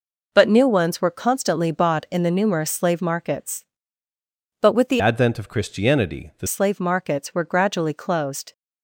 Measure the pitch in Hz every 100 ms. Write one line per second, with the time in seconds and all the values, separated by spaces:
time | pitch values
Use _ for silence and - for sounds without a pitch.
0 | _ _ _ - 196 214 269 196 170 -
1 | 180 - 240 262 - 160 170 156 175 156
2 | - 180 175 180 220 165 156 - 175 170
3 | 175 170 - 143 - - _ _ _ _
4 | _ _ _ _ _ _ 214 226 254 254
5 | 107 117 120 117 101 123 - - 107 147
6 | 90 71 - _ 92 - 202 202 175 185
7 | - 190 - 180 160 180 202 185 156 147
8 | - 170 143 139 - _ _ _